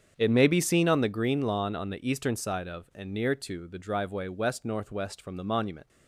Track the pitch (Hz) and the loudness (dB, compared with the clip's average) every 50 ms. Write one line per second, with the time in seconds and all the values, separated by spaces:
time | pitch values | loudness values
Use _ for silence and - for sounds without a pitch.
0 | _ _ _ - 113 110 117 123 135 143 170 175 170 - 170 170 170 170 160 143 | _ _ _ 0 2 4 6 6 6 8 6 4 2 4 4 4 6 4 4 4
1 | 123 107 101 110 113 123 135 143 135 113 104 101 101 101 104 82 95 98 95 - | 2 0 0 0 0 0 2 2 2 0 2 0 0 -2 -2 -4 -4 -6 -6 -4
2 | - 127 131 131 - 135 113 - - 104 95 92 90 87 85 85 85 _ _ 101 | -2 -4 -4 0 0 -2 -2 -2 -2 -4 -4 -4 -4 -6 -10 -10 -12 _ _ -12
3 | 98 95 98 107 117 131 139 135 - - 95 85 85 85 92 92 90 104 104 101 | -10 -6 -4 0 0 0 0 -2 -4 -8 -8 -8 -8 -10 -12 -10 -6 -2 -2 -2
4 | 101 92 101 98 92 95 92 98 110 123 131 - - 113 110 110 107 - 101 101 | -2 -2 -4 -6 -6 -6 -4 -2 -2 -2 -2 -2 -6 -4 -4 -4 -4 -6 -6 -6
5 | 98 98 - - - 98 92 92 92 101 110 113 110 101 82 73 - _ _ _ | -6 -6 -8 -12 -12 -10 -8 -6 -4 -2 0 0 0 -2 -6 -10 -16 _ _ _
6 | _ | _